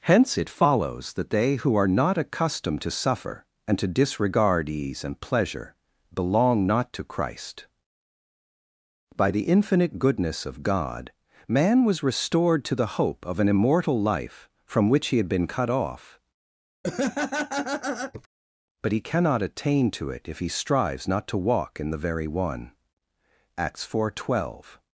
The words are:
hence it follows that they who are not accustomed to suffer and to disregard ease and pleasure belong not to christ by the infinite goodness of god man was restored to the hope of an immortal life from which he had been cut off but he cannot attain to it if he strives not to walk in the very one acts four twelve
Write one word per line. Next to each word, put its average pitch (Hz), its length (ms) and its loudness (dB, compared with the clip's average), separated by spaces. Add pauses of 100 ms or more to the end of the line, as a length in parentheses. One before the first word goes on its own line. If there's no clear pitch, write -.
hence 226 360 6
it 85 120 -2
follows 85 640 0
that - 160 -6
they 120 260 2
who 123 200 0
are 98 120 4
not 135 300 2
accustomed 156 640 -4
to 85 100 -4
suffer - 540 -4 (220)
and 101 100 2
to 104 100 -2
disregard 98 800 2
ease 73 360 -6
and 71 180 -8
pleasure 95 540 -4 (360)
belong 104 540 2
not 113 280 0
to - 100 -10
christ - 640 -8 (1500)
by 98 140 2
the 98 140 -2
infinite 180 560 2
goodness 90 480 0
of 69 160 -12
god 64 480 -2 (360)
man 196 380 4
was 202 180 0
restored 165 640 0
to - 100 -2
the 110 200 -2
hope - 300 -2
of 90 140 -4
an 101 80 4
immortal 120 540 2
life 92 480 -4 (160)
from 104 240 2
which 147 180 4
he 131 100 2
had 98 120 2
been 87 160 2
cut 123 240 -4
off 95 500 -6 (2500)
but 98 100 0
he 110 80 2
cannot 147 440 2
attain 135 480 2
to 71 180 -6
it 64 180 -10
if 78 120 -10
he 87 80 -2
strives 90 600 -2
not 95 200 0
to 107 100 -2
walk 95 420 -2
in 76 120 -2
the 76 100 -4
very 82 240 -2
one 76 460 -4 (840)
acts - 280 -4
four 110 260 -2
twelve 85 720 -6 (160)